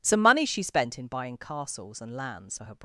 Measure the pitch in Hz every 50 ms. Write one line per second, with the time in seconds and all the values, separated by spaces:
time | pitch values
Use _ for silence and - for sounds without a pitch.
0 | - - 220 214 214 226 254 311 311 - - 214 185 - - 156 123 120 - -
1 | 127 120 131 127 127 127 123 - - - 151 147 143 - - - 95 101 107 -
2 | 113 113 120 131 135 131 110 90 98 95 - - 104 98 104 _